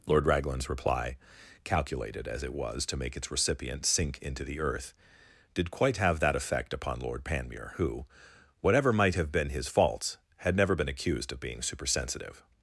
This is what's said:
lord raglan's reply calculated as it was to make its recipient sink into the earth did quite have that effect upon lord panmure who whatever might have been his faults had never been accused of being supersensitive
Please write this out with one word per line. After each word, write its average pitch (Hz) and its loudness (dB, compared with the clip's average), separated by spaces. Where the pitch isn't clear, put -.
lord 78 4
raglan's 69 0
reply 64 -2
calculated 60 -2
as 57 -4
it 64 -6
was 62 -4
to - -4
make 62 -4
its - -6
recipient 67 -2
sink 73 2
into 67 -6
the 71 -6
earth 73 -2
did 87 0
quite 123 2
have 90 2
that 73 4
effect 65 -2
upon 62 -4
lord 62 -6
panmure 60 -6
who 64 0
whatever 127 6
might 101 6
have 80 0
been 76 0
his 71 -4
faults - 2
had 90 0
never 98 4
been 76 0
accused 67 -2
of 64 -10
being 58 -8
supersensitive - -4